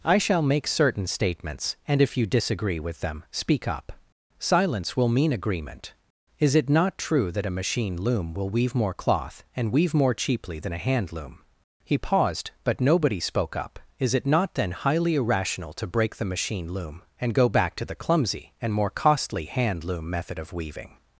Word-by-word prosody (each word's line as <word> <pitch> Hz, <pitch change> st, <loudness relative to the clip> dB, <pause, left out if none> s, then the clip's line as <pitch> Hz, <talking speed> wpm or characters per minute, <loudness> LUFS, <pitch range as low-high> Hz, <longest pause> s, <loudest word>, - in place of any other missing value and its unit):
I 175 Hz, +4 st, +6 dB
shall 200 Hz, -4 st, +3 dB
make 145 Hz, -1 st, +2 dB
certain 130 Hz, -, +2 dB
statements, 85 Hz, -3 st, -2 dB
and 145 Hz, -1 st, +3 dB
if 135 Hz, -2 st, +3 dB
you 120 Hz, -, +3 dB
disagree 105 Hz, -5 st, 0 dB
with 85 Hz, +1 st, -7 dB
them, 75 Hz, -3 st, -5 dB
speak -, -, 0 dB
up. -, -, -5 dB, 0.5 s
Silence 170 Hz, -, +1 dB
will 125 Hz, -1 st, +4 dB
mean 140 Hz, +7 st, +3 dB
agreement. 95 Hz, -, -5 dB, 0.5 s
Is 150 Hz, -1 st, +4 dB
it 155 Hz, -2 st, +4 dB
not 165 Hz, +6 st, +4 dB
true 130 Hz, -, +1 dB
that 100 Hz, +4 st, -3 dB
a 95 Hz, -2 st, -3 dB
machine 95 Hz, -2 st, -2 dB
loom 100 Hz, -7 st, -1 dB
will 95 Hz, +2 st, -3 dB
weave 120 Hz, +3 st, 0 dB
more 105 Hz, -7 st, 0 dB
cloth -, -, -1 dB
and 115 Hz, -4 st, -1 dB
weave 160 Hz, +4 st, +3 dB
more 135 Hz, -5 st, +4 dB
cheaply 100 Hz, -, -2 dB
than 80 Hz, -, -6 dB
a 85 Hz, -, -6 dB
hand 125 Hz, -10 st, 0 dB
loom?" 75 Hz, -6 st, -11 dB, 0.4 s
He -, -, 0 dB
paused, -, -, +1 dB
but -, -, 0 dB
nobody 145 Hz, -, +4 dB
spoke -, -, -2 dB
up. -, -, -6 dB, 0.2 s
"Is 130 Hz, -1 st, +1 dB
it 130 Hz, -, 0 dB
not 160 Hz, +7 st, +2 dB
then 90 Hz, -, 0 dB
highly 165 Hz, -, +1 dB
irrational 95 Hz, -, 0 dB
to 115 Hz, -, -6 dB
break 110 Hz, +3 st, 0 dB
the 115 Hz, -, -4 dB
machine 90 Hz, -1 st, -3 dB
loom 85 Hz, -1 st, -8 dB, 0.2 s
and 120 Hz, -3 st, -1 dB
go 125 Hz, -2 st, +6 dB
back -, -, +2 dB
to -, -, -5 dB
the -, -, -7 dB
clumsy 155 Hz, -, 0 dB
and 115 Hz, -2 st, -2 dB
more 105 Hz, -1 st, +1 dB
costly 145 Hz, -, +2 dB
hand 95 Hz, 0 st, -1 dB
loom 85 Hz, -2 st, -5 dB
method 85 Hz, -2 st, -5 dB
of 80 Hz, -, -10 dB
weaving?" 80 Hz, -4 st, -9 dB
110 Hz, 190 wpm, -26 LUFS, 90-140 Hz, 0.5 s, I